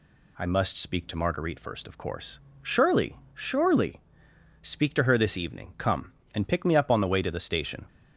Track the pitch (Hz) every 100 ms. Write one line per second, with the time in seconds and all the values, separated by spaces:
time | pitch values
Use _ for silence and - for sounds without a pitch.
0 | _ _ _ - 90 95 95 - - 90
1 | - 82 85 78 80 71 - - - -
2 | - - - - - - - - 320 330
3 | - - - - - 262 349 269 90 -
4 | _ _ - _ - - - - 151 -
5 | 127 120 107 92 82 50 - - 117 78
6 | - _ _ 110 101 175 180 156 - 113
7 | 95 95 92 85 - 85 71 - - _
8 | _